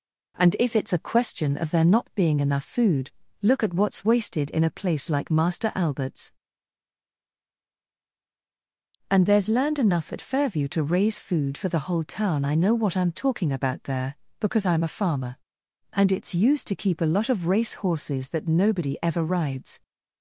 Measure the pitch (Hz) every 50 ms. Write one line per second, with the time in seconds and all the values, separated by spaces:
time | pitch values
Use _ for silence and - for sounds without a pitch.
0 | _ _ _ _ _ _ _ - 180 175 - - 247 240 - 214 196 - 185 165
1 | _ - - 233 240 - - - 156 139 143 - - 151 - 165 160 170 196 233
2 | - - _ - 180 160 151 143 143 139 143 139 - - - - 240 208 156 135
3 | 131 - _ - - - _ _ - 208 262 - 247 185 170 175 208 - - -
4 | - 214 233 240 220 - - 160 143 143 - 160 165 165 - - - 185 165 139
5 | - - 156 143 - - 156 160 160 175 175 - - 220 - - 180 156 135 -
6 | 131 135 _ - - - _ _ _ _ _ _ _ _ _ _ _ _ _ _
7 | _ _ _ _ _ _ _ _ _ _ _ _ _ _ _ _ _ _ _ _
8 | _ _ _ _ _ _ _ _ _ _ _ _ _ _ _ _ _ _ _ _
9 | _ _ 202 190 185 196 202 208 190 214 220 247 277 302 302 285 247 202 180 170
10 | - - - - - - - 277 285 254 - 156 139 143 - 165 147 147 175 180
11 | 202 220 208 - - - 185 160 143 139 143 - - 175 170 156 143 - 180 165
12 | 160 - - - 214 196 160 143 139 139 151 160 175 202 233 226 226 190 - 185
13 | 180 175 165 - - 277 247 - 180 147 135 131 135 131 127 - _ - 135 131
14 | 127 135 143 _ - - _ _ - - - 220 196 190 170 160 170 160 - -
15 | 208 175 151 135 127 123 127 _ _ _ _ _ _ _ _ _ _ _ - 196
16 | 202 185 190 190 - - - 170 196 254 302 285 - - 175 - - 196 170 -
17 | 170 156 160 196 226 - 247 190 170 165 190 220 233 - - - - 185 170 151
18 | - - 143 131 131 - - 160 156 160 160 170 190 214 208 175 143 139 139 -
19 | - 170 156 175 165 156 180 180 160 139 135 135 - - - - _ _ _ _
20 | _ _ _ _